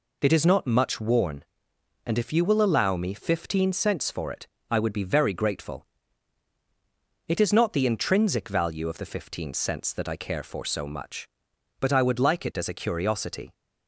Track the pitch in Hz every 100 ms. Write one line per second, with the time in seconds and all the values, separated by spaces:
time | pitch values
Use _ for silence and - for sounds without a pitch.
0 | _ _ 139 156 165 190 - 117 131 -
1 | 110 120 85 71 - _ _ _ _ _
2 | - 113 - 160 175 214 208 143 101 90
3 | 90 101 - 165 - 190 190 190 214 180
4 | - - 78 - - _ _ 113 110 104
5 | 92 143 131 90 107 104 - 65 _ _
6 | _ _ _ _ _ _ _ _ _ _
7 | _ _ - 165 208 208 226 147 127 113
8 | - 196 220 123 - 95 85 80 82 -
9 | 95 90 - - 78 - - 78 - -
10 | 82 80 - 80 - 78 - - 73 73
11 | - - - _ _ _ _ _ 131 139
12 | 127 123 135 175 - - 85 - - 85
13 | 98 107 87 - 58 _ _ _